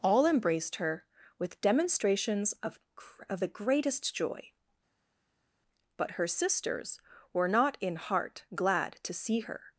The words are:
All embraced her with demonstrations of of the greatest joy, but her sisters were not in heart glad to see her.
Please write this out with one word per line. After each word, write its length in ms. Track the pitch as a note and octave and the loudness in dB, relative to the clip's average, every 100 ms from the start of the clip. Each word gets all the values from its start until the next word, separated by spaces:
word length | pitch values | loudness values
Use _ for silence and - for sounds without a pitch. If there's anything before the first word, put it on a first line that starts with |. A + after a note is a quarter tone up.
All 220 | F#3+ A3+ | 6 6
embraced 520 | D#4 D4 F3+ E3 - - | 6 4 2 -2 -4 -4
her 280 | D#3+ D#3+ _ _ - _ | -4 -4 _ _ -20 _
with 240 | F3 - | -8 0
demonstrations 920 | G3+ B3 F4 - G3+ G3 - G#3 G#3 - | 2 2 2 2 2 2 0 0 -2 -2
of 160 | E3+ - _ - - - - | -8 -10 _ -20 -20 -20 -8
of 120 | F#3+ | -4
the 80 | F#3+ | -4
greatest 640 | - G#3+ C#4+ C#4+ - - | -2 0 2 0 -2 -6
joy, 360 | - E3 - - _ _ _ _ _ _ _ _ _ _ _ _ _ _ - | -2 -4 -4 -14 _ _ _ _ _ _ _ _ _ _ _ _ _ _ -6
but 160 | D3+ | -6
her 140 | - E3+ | -2 -2
sisters 720 | - F4+ - - - - - _ - _ | 0 0 0 -2 -6 -8 -14 _ -20 _
were 160 | F3+ F3+ | -2 2
not 300 | A3 C#4+ - | 4 2 0
in 160 | F#3 E3 | -4 -4
heart 480 | - F#3 - - _ | 0 0 -2 -10 _
glad 420 | D#3+ F#3 F3+ - - | 0 2 2 0 -6
to 120 | - | -8
see 260 | - - A3+ | -6 -2 -2
her. 240 | - - - | -2 -12 -12